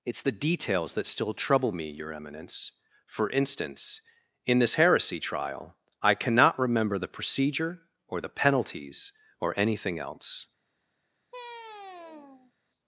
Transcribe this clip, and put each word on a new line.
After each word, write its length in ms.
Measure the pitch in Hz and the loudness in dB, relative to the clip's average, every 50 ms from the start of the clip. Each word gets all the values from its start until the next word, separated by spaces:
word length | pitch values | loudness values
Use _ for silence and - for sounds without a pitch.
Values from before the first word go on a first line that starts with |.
| _ | _
"It's 200 | 123 117 - | -4 -4 0
the 100 | - 139 | -2 -2
details 640 | 110 98 143 156 170 - - - 98 90 82 76 - | -2 0 0 0 0 0 0 2 2 2 0 0 -2
that 120 | 107 - | -4 -4
still 280 | - - - 113 104 107 | -4 -4 -4 -4 -4 -2
trouble 380 | - - - 139 131 131 117 90 | -4 2 4 4 4 4 2 -2
me, 160 | 85 80 78 | -2 -6 -6
your 240 | 73 76 78 80 78 | -8 -8 -8 -8 -8
Eminence. 580 | 76 76 76 73 78 80 - - - - - _ _ _ _ _ _ _ | -8 -10 -12 -12 -12 -12 -10 -10 -10 -10 -12 _ _ _ _ _ _ _
For 220 | _ - - 110 101 | _ -2 -2 -2 0
instance, 720 | - 135 139 135 - - 82 71 69 - - - - - _ _ _ _ _ _ _ _ _ | 2 0 0 0 -2 -4 -6 -6 -4 -6 -6 -6 -8 -12 _ _ _ _ _ _ _ _ _
in 120 | - 123 | 2 4
this 180 | 127 123 113 - | 4 4 4 4
heresy 440 | - 160 180 165 107 - - 92 80 | 4 6 6 6 4 2 -2 -4 -6
trial, 560 | - - 90 76 71 69 69 69 78 87 - _ _ _ _ _ | -6 -6 -4 -4 -4 -4 -6 -8 -12 -14 -18 _ _ _ _ _
I 120 | - 104 104 | 4 4 4
cannot 440 | - - 123 117 120 139 160 - | 4 2 2 6 8 8 6 6
remember 400 | - 127 123 117 113 110 104 101 | 2 0 2 2 2 2 2 0
the 100 | 92 90 | -2 -4
procedure, 720 | - - - - - - - 135 143 139 - 160 165 180 180 _ _ _ _ _ | -6 -8 -8 -6 -4 0 0 0 0 0 -2 -4 -4 -6 -12 _ _ _ _ _
or 140 | _ 92 87 | _ 0 2
the 80 | - - | 2 2
penalties, 840 | _ - - 139 139 131 107 - - 78 71 69 69 - - - _ _ _ _ _ _ | _ 4 4 6 6 4 0 -2 -6 -10 -10 -8 -8 -8 -10 -10 _ _ _ _ _ _
or 180 | 90 85 85 | -2 0 2
anything 420 | 98 101 113 110 98 - 101 85 80 | 2 2 2 2 0 -2 -4 -4 -4
else." 460 | 69 69 78 - - - - - - _ _ _ _ _ _ _ _ _ _ _ _ _ _ _ _ _ - 494 480 480 480 466 453 453 427 415 403 381 359 349 339 330 320 302 285 277 269 262 254 254 _ _ _ _ _ _ _ | -6 -8 -10 -10 -8 -8 -8 -8 -10 _ _ _ _ _ _ _ _ _ _ _ _ _ _ _ _ _ -14 -14 -12 -12 -14 -14 -14 -16 -16 -14 -14 -14 -14 -16 -16 -16 -16 -18 -20 -20 -20 -20 _ _ _ _ _ _ _ _ _